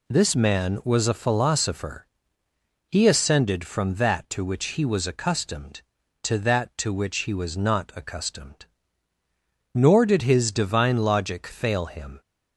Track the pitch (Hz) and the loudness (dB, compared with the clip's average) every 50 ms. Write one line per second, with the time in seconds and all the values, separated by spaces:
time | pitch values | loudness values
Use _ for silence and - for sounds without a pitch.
0 | _ _ 117 165 208 - - 131 110 107 101 92 90 92 98 104 - 123 120 117 | _ _ 2 2 2 4 2 2 2 4 2 2 0 -2 -4 -4 -2 0 0 2
1 | 107 117 117 - - 127 110 107 123 151 160 143 - - 87 - - 78 71 - | 2 0 -2 -2 -2 -2 0 2 2 0 0 0 -2 -4 -4 -6 -10 -12 -12 -14
2 | _ _ _ _ _ _ _ _ _ _ _ _ _ _ _ _ _ _ - 190 | _ _ _ _ _ _ _ _ _ _ _ _ _ _ _ _ _ _ 2 4
3 | 226 220 156 - - - 151 147 127 101 95 87 85 - - 113 98 95 92 98 | 6 6 4 4 2 2 2 2 4 2 0 -4 -4 -6 -4 -2 -2 -2 0 0
4 | 120 113 95 87 - _ - - 95 90 95 90 - - - - 151 123 107 95 | 0 0 0 -2 -6 _ -8 -6 -4 -4 -4 -6 -6 -8 -4 -4 -2 -2 -2 -2
5 | 90 90 85 - - 175 170 - - - - 76 71 71 - - _ _ _ _ | -4 -6 -8 -6 -4 -4 -4 -4 -6 -8 -10 -12 -12 -16 -18 -20 _ _ _ _
6 | _ _ _ _ - - 117 107 101 117 120 123 123 - _ - - 113 98 95 | _ _ _ _ -4 -4 -4 0 2 0 0 0 0 -6 _ -8 -6 -4 -2 -2
7 | 101 95 - - - 113 104 92 90 85 80 95 101 110 110 98 85 - - 87 | -4 -4 -4 -6 -6 -4 -4 -4 -4 -6 -4 -2 0 0 0 0 -2 -6 -14 -14
8 | 73 - - 80 - - - - 73 69 - _ - _ _ _ _ _ _ _ | -14 -12 -12 -8 -10 -10 -10 -12 -18 -18 -20 _ -20 _ _ _ _ _ _ _
9 | _ _ _ _ _ _ _ _ _ _ _ _ _ _ _ 123 127 147 190 226 | _ _ _ _ _ _ _ _ _ _ _ _ _ _ _ 4 6 6 8 6
10 | 240 208 208 170 117 127 131 127 120 113 98 117 107 95 104 113 120 127 123 117 | 6 4 2 0 4 4 4 4 4 0 -2 -2 -2 0 2 2 2 2 2 2
11 | 107 107 104 104 95 - 90 87 - - - - - 117 107 92 85 - - - | 2 2 2 2 0 -2 -8 -8 -10 -16 -10 -4 -2 -2 0 -2 -4 -6 -8 -14
12 | 71 67 65 67 _ _ _ _ _ _ _ | -14 -14 -16 -18 _ _ _ _ _ _ _